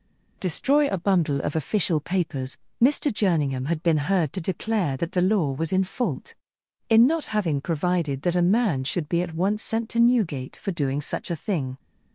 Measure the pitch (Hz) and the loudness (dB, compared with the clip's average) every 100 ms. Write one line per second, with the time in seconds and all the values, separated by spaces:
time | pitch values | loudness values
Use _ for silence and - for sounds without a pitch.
0 | _ _ _ _ 185 - - 285 294 185 | _ _ _ _ -4 -2 0 2 2 0
1 | 202 185 151 139 - 156 - 208 - 156 | 2 2 2 -2 -2 -4 -2 -2 0 -2
2 | - 185 170 139 131 - - _ 254 285 | 0 -2 -2 -4 -6 -8 -14 _ 0 2
3 | 294 208 196 165 139 131 135 160 170 156 | -2 0 0 2 0 -2 -2 0 0 0
4 | 147 196 156 - 165 - - 220 160 131 | 2 0 0 -2 -4 -6 -2 0 0 -2
5 | 170 185 185 214 147 135 160 185 185 - | -2 0 2 2 0 -2 0 0 -2 -2
6 | 214 127 - - _ _ _ _ _ 220 | -2 -2 -10 -20 _ _ _ _ _ 4
7 | 247 330 - 214 175 143 - 151 180 180 | 4 2 -2 -2 0 -2 -2 -2 2 0
8 | 156 139 175 175 175 220 233 135 131 - | 0 -2 0 2 2 2 2 -2 -2 -4
9 | 151 170 175 160 196 208 - 226 220 233 | 0 -2 -2 -2 -2 -2 -2 -4 -2 2
10 | 233 247 185 135 127 - - 175 135 139 | 4 4 0 -4 -6 -6 -6 -2 0 0
11 | - 160 - 165 - 175 131 131 _ _ | -2 -4 -4 -6 -2 -2 -2 -8 _ _
12 | _ | _